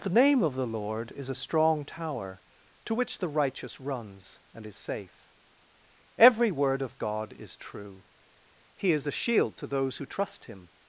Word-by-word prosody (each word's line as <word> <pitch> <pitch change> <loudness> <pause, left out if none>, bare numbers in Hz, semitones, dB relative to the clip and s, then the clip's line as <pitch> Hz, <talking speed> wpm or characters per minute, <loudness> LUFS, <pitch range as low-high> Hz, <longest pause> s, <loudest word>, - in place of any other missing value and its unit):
The 195 - -3
name 260 +6 +6
of 155 -8 +1
the 130 -1 -1
Lord 110 0 -5
is 135 -2 -7
a 135 - -3
strong 155 +2 +2
tower, 140 - -7 0.4
To 225 - -1
which 250 +1 -1
the 180 - -2
righteous 145 -3 -2
runs 110 -8 -8
and 115 - -13
is 105 -2 -11
safe. 100 -3 -8 0.9
Every 235 -1 +8
word 135 -4 +1
of 130 -4 -6
God 110 0 -4
is - - -10
true; 100 -2 -12 0.7
He 185 -4 +2
is 150 -2 -1
a 145 - -1
shield 235 +7 +1
to - - -8
those 135 -1 -1
who 140 - -7
trust 200 +6 -4
him. 95 -7 -15
135 Hz, 175 wpm, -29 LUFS, 110-165 Hz, 0.9 s, Every